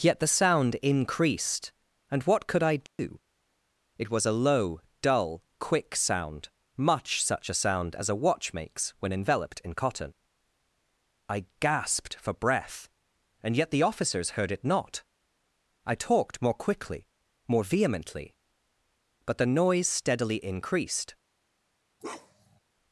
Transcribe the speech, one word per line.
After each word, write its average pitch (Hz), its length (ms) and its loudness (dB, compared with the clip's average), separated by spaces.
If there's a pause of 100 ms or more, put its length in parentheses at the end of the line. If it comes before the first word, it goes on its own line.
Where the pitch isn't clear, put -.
Yet 165 180 4
the 156 80 0
sound 151 480 4
increased 139 960 0 (360)
and 139 140 -2
what 196 240 2
could 165 160 2
I 160 120 4
do? - 440 -8 (800)
It 110 120 -6
was 110 160 2
a 110 80 4
low, 117 480 2 (220)
dull, 101 400 2 (160)
quick - 360 -2
sound 78 540 -2 (280)
much 143 440 0
such - 280 -2
a 95 100 -2
sound 90 360 0
as 101 140 -4
a 104 60 2
watch 139 400 -2
makes - 440 -6
when 95 140 -4
enveloped 98 480 -2
in 87 120 -10
cotton. 95 420 -4 (1120)
I 104 160 -4 (140)
gasped - 560 0
for - 180 -6
breath - 560 -2 (540)
and 113 120 -2
yet 156 140 0
the 143 140 2
officers 107 480 0
heard 101 200 -2
it 101 140 -6
not. - 380 -2 (840)
I 120 80 -2
talked - 480 0
more 120 140 2
quickly - 500 -6 (420)
more 117 160 4
vehemently; 98 760 -2 (880)
but 120 100 -2
the 127 80 2
noise 175 420 4
steadily 117 560 0
increased. 95 680 -4 (1800)